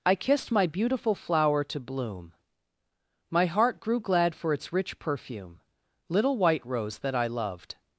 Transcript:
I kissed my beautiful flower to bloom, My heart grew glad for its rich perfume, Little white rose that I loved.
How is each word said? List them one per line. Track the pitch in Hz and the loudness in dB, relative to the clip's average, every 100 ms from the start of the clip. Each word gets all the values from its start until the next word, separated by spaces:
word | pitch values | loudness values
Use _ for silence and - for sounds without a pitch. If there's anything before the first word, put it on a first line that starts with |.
I | 180 | 2
kissed | 196 - 277 - | 2 2 0 2
my | 226 180 | 0 2
beautiful | 170 233 254 226 | 0 -2 0 0
flower | 202 - 165 151 147 143 | -2 0 2 4 2 -2
to | 147 | -6
bloom, | 123 131 117 95 82 _ _ _ _ _ _ _ _ _ _ | -6 -4 -4 -6 -12 _ _ _ _ _ _ _ _ _ _
My | 170 | 0
heart | 180 175 240 - | 2 2 2 0
grew | 214 240 | -2 -2
glad | 214 180 170 | 2 2 2
for | - 165 | 0 -2
its | 147 - | -2 -2
rich | 185 185 - | -4 -4 -6
perfume, | - 143 - 110 90 85 _ _ _ _ _ | -6 -6 -6 -10 -10 -18 _ _ _ _ _
Little | 175 254 254 | 0 0 2
white | 175 165 120 | 2 2 -2
rose | 123 107 - | -4 -4 -4
that | 139 | -4
I | 127 120 | -2 -2
loved. | 120 107 90 - - _ | -2 -4 -6 -14 -20 _